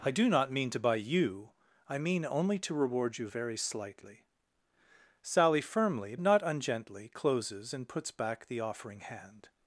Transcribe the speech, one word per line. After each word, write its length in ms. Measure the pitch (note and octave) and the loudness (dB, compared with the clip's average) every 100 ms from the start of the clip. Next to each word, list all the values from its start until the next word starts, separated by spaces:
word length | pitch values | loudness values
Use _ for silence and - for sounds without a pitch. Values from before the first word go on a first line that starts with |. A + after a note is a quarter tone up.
"I 80 | C#3 | 0
do 180 | D#3+ A#3+ | 4 6
not 220 | D#3 C3+ | 6 4
mean 180 | C3 C3 | 0 -2
to 80 | B2 | 2
buy 160 | A#2 | 2
you; 560 | A2+ G#2+ F3+ C3+ F#2+ G#2+ _ _ _ - | 2 2 2 2 -2 -14 _ _ _ -8
I 100 | C#3 | -4
mean 280 | D#3+ F3+ | 0 0
only 320 | D3+ C#3 F#3 G3+ | 0 0 0 -2
to 140 | - | -2
reward 440 | D3+ C3+ B2 A#2+ A2+ | 0 2 2 0 -2
you 100 | G#2+ | -8
very 320 | A#2 A#2 A2 | -6 -6 -6
slightly." 680 | - A2+ G2+ - G2+ G#2 _ _ _ _ _ _ _ _ _ _ | -6 -6 -10 -14 -20 -20 _ _ _ _ _ _ _ _ _ _
Sally 380 | - F3+ E3 D#3 | 0 6 6 4
firmly, 560 | - A3 A3 B2+ G2+ C3 | 0 0 2 0 -6 -2
not 220 | F#3 G#3 | 4 4
ungently, 680 | E3+ D3+ C3 A#2 A2 G2+ G#2+ | 4 -2 -2 -4 -6 -16 -16
closes 640 | - D3+ B2+ G#2+ G2+ A#2 | -2 0 0 -2 -10 -10
and 160 | C3+ B2 | -10 -8
puts 240 | D#3+ - | -8 -10
back 340 | - A2+ A2+ - | -6 -4 -4 -8
the 140 | A#2 | -6
offering 400 | A2 - A2 G2+ | -6 -6 -12 -14
hand. 480 | - A2 F#2+ G#2+ - _ | -14 -14 -16 -20 -20 _